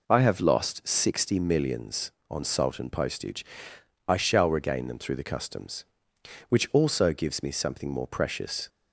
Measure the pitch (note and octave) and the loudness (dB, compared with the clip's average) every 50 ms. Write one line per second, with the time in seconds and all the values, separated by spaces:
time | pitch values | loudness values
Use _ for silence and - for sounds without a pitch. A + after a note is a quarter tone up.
0 | _ _ G#2+ B2 C3 A#2 F#2 F#2 F#2+ E2 B1+ - - - - - _ - - - | _ _ 6 6 6 6 4 4 4 4 4 4 0 -4 -8 -8 _ -4 -2 0
1 | - G#2+ - - - - G2+ F#2 F2 F2 E2+ D#2 C#2 C2 B1 A#1 A1+ G#1+ A1 - | 0 0 0 0 -2 0 0 0 2 2 2 2 2 0 -2 -4 -6 -10 -10 -10
2 | - - _ _ _ _ D#2 D2+ C#2+ - - - C2+ C2+ C2+ - B1+ B1+ - D#2+ | -10 -10 _ _ _ _ -8 -6 -6 -4 0 0 0 0 0 -4 -8 -6 -2 -2
3 | C#2+ B1+ - - G1+ G1+ G1+ - - - - - - - - - _ _ _ _ | -2 -2 -2 -6 -8 -8 -8 -10 -14 -14 -16 -16 -16 -16 -18 -20 _ _ _ _
4 | _ - F#2 F2+ - - - G#2 F2 E2 D#2+ D#2 C#2+ D2 C2+ B1+ B1+ B1 A#1+ A#1+ | _ 0 0 2 2 4 4 4 4 4 2 0 0 -2 -2 -2 -4 -6 -8 -8
5 | - - C2+ B1+ - - C#2+ B1+ - - - G1+ G1+ - - - - _ _ _ | -6 -6 -4 -4 -4 -6 -6 -6 -6 -8 -10 -12 -12 -10 -14 -14 -14 _ _ _
6 | _ _ _ _ _ - - - - _ - A#2 - - - C#3+ D#3 D3 - - | _ _ _ _ _ -20 -20 -20 -2 _ 2 2 2 4 4 4 4 4 4 4
7 | G2 E2+ D#2 - D#2+ D2+ - - - C#2 C2+ - - D2 C2+ - - C#2 C2+ B1+ | 4 4 4 2 -2 -4 -2 -4 -6 -4 -4 -4 -4 -4 -4 -4 -6 -4 -4 -4
8 | B1+ - - - D2+ - - - G1+ - - - - - _ _ _ _ | -4 -6 -2 -2 -2 -2 -2 -8 -8 -8 -8 -8 -10 -12 _ _ _ _